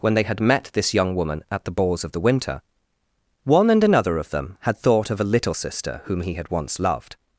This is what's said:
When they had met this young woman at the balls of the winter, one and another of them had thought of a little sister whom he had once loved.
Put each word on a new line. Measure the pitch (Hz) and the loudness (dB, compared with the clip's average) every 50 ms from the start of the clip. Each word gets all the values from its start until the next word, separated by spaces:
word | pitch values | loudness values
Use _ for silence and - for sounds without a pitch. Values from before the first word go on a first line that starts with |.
When | - 110 107 | 0 2 2
they | 110 104 | 2 0
had | - 107 101 | 0 -2 0
met | 110 117 135 - - - - | 2 2 2 0 -2 -4 -4
this | 107 101 - - | -2 -2 2 2
young | 101 92 92 92 | 2 2 2 0
woman | 90 85 76 76 78 - _ | -2 -2 -2 -4 -6 -6 _
at | 101 95 _ | -8 -6 _
the | 95 | -6
balls | 85 - 95 90 87 85 - | -2 0 0 0 0 -2 -6
of | 78 | -6
the | - 85 | -6 0
winter, | 85 117 131 131 - - 69 69 _ _ _ _ _ _ _ _ _ _ _ _ _ _ _ _ _ | 2 2 2 2 -2 -4 -8 -8 _ _ _ _ _ _ _ _ _ _ _ _ _ _ _ _ _
one | 135 147 175 214 233 | 2 4 4 6 6
and | 220 220 214 | 4 6 6
another | 208 196 127 101 90 82 | 6 4 4 2 2 -2
of | 80 76 - | -2 -2 -4
them | - 73 69 82 95 _ | -4 -6 -6 -6 -12 _
had | - 120 110 | -4 -4 -4
thought | _ - 131 113 107 107 - | _ 2 4 4 4 2 -2
of | 110 98 | -2 -2
a | 104 101 | 0 0
little | 107 120 - - - | 0 0 0 -2 -4
sister | - - - - - - - 58 - - | -4 -8 -8 -10 -8 -8 -8 -10 -10 -6
whom | - 98 87 | -4 -4 -4
he | 87 92 85 | -2 -4 -6
had | 87 78 - | -8 -6 -4
once | 87 82 73 - - - | -4 -4 -4 -4 -6 -4
loved. | 90 92 78 60 - - - _ _ _ _ | -2 -2 -2 -4 -8 -18 -20 _ _ _ _